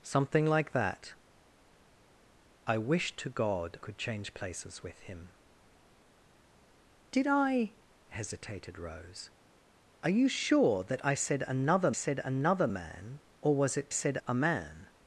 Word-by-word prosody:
"Something 145 +3 +2
like 155 -1 +3
that. - - -2 1.5
I 115 -1 +1
wish 155 +11 0
to 145 - -6
God 100 -10 -3
could 105 -2 -14
change 105 -4 -6
places 90 -5 -9
with - - -14
him." 90 -1 -16 1.8
"Did 265 +2 +2
I," 265 -6 +2 0.3
hesitated - - -10
Rose, - - -13 0.7
"are - - 0
you 245 +9 +5
sure 260 - +3
that 130 +7 -5
I 140 0 +3
said 140 -1 0
another 160 +8 +3
said 145 -4 -2
another 160 +8 +2
man, 100 - -9 0.2
or 150 0 +4
was 140 0 +2
it 145 0 -4
said 140 -5 0
a 125 - 0
man?" 125 - -1
140 Hz, 125 wpm, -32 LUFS, 110-170 Hz, 1.8 s, you